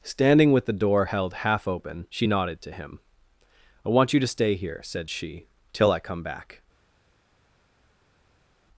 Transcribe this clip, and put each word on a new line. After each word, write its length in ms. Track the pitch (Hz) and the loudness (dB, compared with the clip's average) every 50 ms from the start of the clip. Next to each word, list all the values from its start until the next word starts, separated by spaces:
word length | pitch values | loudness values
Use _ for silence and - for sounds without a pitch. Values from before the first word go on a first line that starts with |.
| _ | _
Standing 480 | - - - 131 139 147 151 156 147 | -16 -2 2 4 6 6 6 6 6
with 140 | 139 127 - | 4 2 2
the 80 | - 107 | -2 -2
door 320 | 92 107 101 101 101 98 | 0 2 2 4 2 2
held 420 | 90 - 101 95 90 90 - - | 0 -2 -4 -4 -4 -6 -4 -2
half 220 | 107 107 104 - | -2 -2 -2 -2
open 380 | 98 92 85 - 78 78 85 85 _ | -6 -6 -6 -8 -12 -12 -12 -14 _
she 180 | - - 120 | -4 -2 0
nodded 360 | 107 104 98 92 87 80 - | 2 2 0 0 -4 -6 -10
to 100 | - 80 | -14 -16
him. 280 | 82 98 78 - - - _ _ _ _ _ _ _ _ _ _ _ _ _ _ _ _ _ | -14 -14 -14 -14 -16 -20 _ _ _ _ _ _ _ _ _ _ _ _ _ _ _ _ _
"I 60 | 104 | 2
want 240 | 113 127 131 127 - | 4 4 4 4 2
you 60 | 143 | 0
to 80 | 131 | 0
stay 280 | 120 - - 117 107 101 | 0 0 0 0 0 0
here," 240 | 85 90 82 - - - | -2 -4 -8 -10 -12 -14
said 260 | - - 90 82 | -10 -8 -8 -8
she, 400 | 80 - - - 78 78 87 - _ _ _ _ _ | -8 -10 -10 -10 -12 -12 -14 -18 _ _ _ _ _
"till 220 | - - 110 104 90 | 0 2 2 2 2
I 80 | 82 | 0
come 200 | - - 92 87 | -4 -8 -10 -8
back. 420 | 80 78 69 - - _ - _ _ _ _ _ _ _ _ _ _ _ _ _ _ _ _ _ _ _ _ _ _ _ _ _ _ _ _ _ _ _ _ _ _ _ _ _ _ _ _ _ _ _ _ | -8 -10 -12 -12 -14 _ -20 _ _ _ _ _ _ _ _ _ _ _ _ _ _ _ _ _ _ _ _ _ _ _ _ _ _ _ _ _ _ _ _ _ _ _ _ _ _ _ _ _ _ _ _